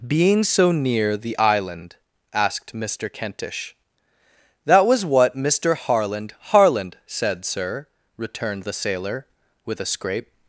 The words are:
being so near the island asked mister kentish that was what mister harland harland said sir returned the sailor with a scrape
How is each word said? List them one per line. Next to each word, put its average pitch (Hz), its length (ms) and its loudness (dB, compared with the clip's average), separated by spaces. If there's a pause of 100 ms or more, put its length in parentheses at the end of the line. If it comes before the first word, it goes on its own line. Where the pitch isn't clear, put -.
being 175 380 2
so 180 280 2
near 117 440 0
the 110 220 -6
island 92 600 0 (360)
asked 104 400 -2
mister 110 340 -6
kentish - 680 -10 (920)
that 190 220 6
was 233 180 2
what 127 300 4
mister 147 400 0
harland 107 640 -4
harland 135 680 4
said 92 400 -4
sir 104 400 -6 (320)
returned 107 460 -6
the 101 100 -6
sailor 101 540 -6 (380)
with 110 160 -6
a 92 40 -4
scrape - 440 -6 (180)